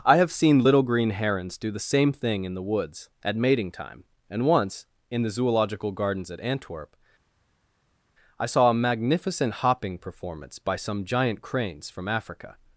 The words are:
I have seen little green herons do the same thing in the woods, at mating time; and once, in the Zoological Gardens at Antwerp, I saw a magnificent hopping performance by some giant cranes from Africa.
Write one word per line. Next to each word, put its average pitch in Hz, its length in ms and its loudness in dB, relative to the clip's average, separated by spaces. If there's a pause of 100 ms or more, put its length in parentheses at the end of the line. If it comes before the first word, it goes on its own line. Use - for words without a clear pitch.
I 139 140 8
have 175 140 4
seen 147 340 6
little 135 200 6
green 117 280 2
herons 98 460 -4
do 110 160 -6
the 95 80 -8
same 139 320 2
thing 107 320 -4
in 92 100 -6
the 92 80 -8
woods, 95 460 -4 (160)
at 104 100 -2
mating 117 380 0
time; 58 320 -16 (260)
and 113 160 -2
once, 123 400 0 (240)
in 120 120 -2
the 110 80 0
Zoological 107 600 0
Gardens 98 400 -4
at 85 80 -10
Antwerp, 87 560 -8 (1400)
I 117 80 -4
saw 123 240 6
a 117 80 2
magnificent 123 760 0
hopping 104 460 -2
performance 82 580 -12
by 95 180 -4
some 101 300 -6
giant 123 360 -2
cranes 92 500 -6
from 92 160 -10
Africa. - 500 -8 (180)